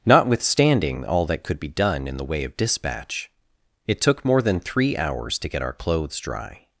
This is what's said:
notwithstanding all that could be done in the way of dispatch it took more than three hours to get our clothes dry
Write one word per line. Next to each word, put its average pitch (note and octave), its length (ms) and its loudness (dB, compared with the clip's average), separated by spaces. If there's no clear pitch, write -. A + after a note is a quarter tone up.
notwithstanding A#2 1000 4
all E2+ 220 0
that D#2+ 160 -2
could D#2 160 -4
be D2+ 80 -6
done D2+ 400 -2
in C2+ 100 -6
the C2+ 80 -6
way D2 180 -4
of C2 140 -10
dispatch - 720 -6
it G#2+ 140 -2
took - 240 2
more C3 160 4
than G2+ 180 2
three C3 380 -2
hours B1+ 420 -4
to - 100 -6
get C#2 120 -4
our B1+ 120 -4
clothes D#2+ 460 -2
dry - 460 -10